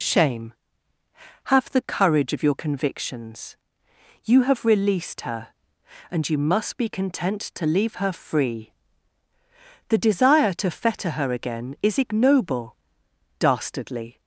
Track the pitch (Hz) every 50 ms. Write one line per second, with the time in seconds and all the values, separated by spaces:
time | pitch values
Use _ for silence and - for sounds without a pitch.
0 | - - - 202 165 139 123 113 113 113 _ _ _ _ _ _ _ _ _ _
1 | _ _ _ _ - - - _ _ - 262 269 - - - 262 - - - -
2 | 202 175 156 151 135 - 147 139 - 147 139 - - 151 143 131 - 139 - -
3 | - - 135 117 117 113 110 - - - - _ _ _ _ _ _ _ _ _
4 | _ _ _ _ _ - 240 262 240 262 269 - - 226 220 196 196 202 196 180
5 | - - - - - 143 117 113 - - _ _ _ _ _ _ _ _ - -
6 | - - 175 165 151 - 156 143 143 151 175 214 202 - - - 240 214 - -
7 | 190 190 - - 165 185 214 202 - - _ - 175 156 160 190 220 226 - -
8 | 196 196 175 - - - - 151 139 123 117 110 110 _ _ _ _ _ _ _
9 | _ _ _ _ _ _ _ _ _ _ _ _ - - - _ _ _ 220 196
10 | - 220 196 - 254 262 294 311 262 202 175 - - 180 - - - 226 214 -
11 | - 175 131 147 143 131 123 120 - 123 117 117 117 127 139 _ - 214 196 -
12 | 254 _ 214 214 233 269 285 269 190 - 135 123 117 117 _ _ _ _ _ _
13 | _ _ _ _ _ _ _ _ - 147 127 120 - - - 139 117 - 131 117
14 | 113 117 _ _ _